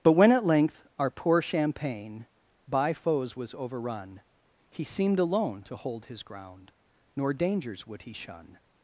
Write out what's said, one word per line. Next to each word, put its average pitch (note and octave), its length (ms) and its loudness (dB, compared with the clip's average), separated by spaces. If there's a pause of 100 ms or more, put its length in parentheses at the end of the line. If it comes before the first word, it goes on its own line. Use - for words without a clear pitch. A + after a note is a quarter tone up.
"But D#3+ 100 10
when G3 180 8
at B3 140 2
length D#3 420 2 (100)
our C3+ 140 -2
poor E3 320 2
Champagne A#2 800 -4 (420)
By C#3 240 0
foes C#3+ 440 -2
was B2 180 -10
overrun, A#2 720 -8 (480)
He - 120 -8
seemed G3 360 0
alone E3+ 440 0
to B2+ 120 -12
hold A#2 300 -8
his A#2 180 -14
ground; F#2+ 480 -18 (460)
Nor C#3 160 0
dangers E3+ 520 -4
would G#2+ 180 -14
he A2+ 100 -14
shun. E2+ 460 -16 (240)